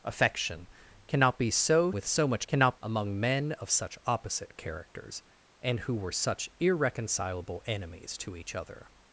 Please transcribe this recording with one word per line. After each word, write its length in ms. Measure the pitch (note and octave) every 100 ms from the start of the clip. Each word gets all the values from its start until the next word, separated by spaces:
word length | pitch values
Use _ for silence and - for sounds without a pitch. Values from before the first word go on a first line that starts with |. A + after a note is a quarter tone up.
Affection 640 | - - A#2+ - - E2 F2+ - - - -
cannot 300 | C#3+ C3 -
be 140 | A#2
so 400 | - - D#3+ F3
with 140 | G2+ -
so 220 | - D3
much 180 | A2+ -
cannot, 300 | C#3 C3 -
among 380 | A2 A2 G#2 G2+
men 320 | A#2 C#3 D3
of 160 | D3+ G#2
such 280 | - G2+ - -
opposite 520 | A#2+ G#2 - - -
characters, 680 | - D#2+ - - - - - - _ _
and 200 | C3 A#2+
who 140 | - A2+
were 160 | F#2+
such 380 | - - G#2 - -
irreconcilable 1040 | F3 F3 C3 - A2 - F#2+ F#2 F2+ F2 -
enemies 520 | G#2 E2+ E2+ - -
to 180 | - E2+
each 200 | - F#2
other. 340 | D#2+ - - - -